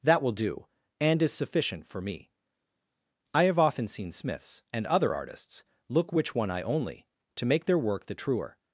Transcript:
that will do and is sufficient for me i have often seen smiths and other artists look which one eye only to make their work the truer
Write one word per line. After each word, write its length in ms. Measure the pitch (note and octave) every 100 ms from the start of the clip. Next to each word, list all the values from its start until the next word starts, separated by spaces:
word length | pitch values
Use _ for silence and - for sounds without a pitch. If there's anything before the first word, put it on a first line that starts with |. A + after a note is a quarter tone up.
that 180 | C3+ E3
will 100 | C3
do 340 | G#2+ G#2+ C#2+ - _ _ _
and 220 | D#3 D#3+
is 100 | D#3
sufficient 540 | - C3+ E3+ - E2+
for 160 | D#2 F#2+
me 300 | F#2+ D#2+ - _ _ _ _ _ _ _ _ _ _
i 100 | D3
have 140 | F3+ E3+
often 300 | D#3 - A2
seen 220 | - F2+
smiths 520 | - A#2+ D#2 - - _
and 140 | A#2 G#2+
other 280 | F3+ D3+
artists 500 | C#2+ C2+ - - - _ _ _
look 240 | C3+ E3+
which 200 | D#3+ -
one 160 | A#2+ G#2
eye 120 | F2+
only 460 | F#2 D#3 G2 B1 _ _ _
to 100 | -
make 200 | A#2+ D3+
their 120 | - D#3+
work 280 | A2 G2
the 100 | -
truer 420 | G2 - A#2 C#2 _ _